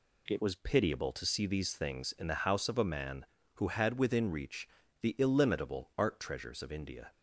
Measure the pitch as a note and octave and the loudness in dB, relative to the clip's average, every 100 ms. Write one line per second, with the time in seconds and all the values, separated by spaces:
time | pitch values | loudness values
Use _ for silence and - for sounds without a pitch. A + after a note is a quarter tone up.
0 | _ _ - G#2 G#2 F#2 - C#3 F#2 C#2 | _ _ -4 0 0 -2 2 4 4 2
1 | C2+ - - - G2+ G2 F#2 - D2 B1+ | -2 -2 -4 -2 0 0 -2 -4 -4 -4
2 | C2 - E2+ D#2 F#2+ G2+ - A#2 G2+ D2 | -8 -6 -4 0 2 0 0 0 0 -2
3 | C2+ C2+ - _ _ - F#2+ A2 A2 A#2+ | -4 -8 -12 _ _ -4 -2 2 0 2
4 | B2+ A#2+ A2 D#2 C#2 - - - _ _ | 2 2 2 -2 -6 -10 -12 -18 _ _
5 | A2+ - C3+ C3+ C3+ E2 C2+ C2+ - - | -2 2 4 6 4 4 0 -6 -6 0
6 | G#2+ - - C2+ B1 - C2+ D2+ D2 A#1+ | 0 0 -8 -8 -8 -10 -8 -8 -8 -12
7 | - _ | -16 _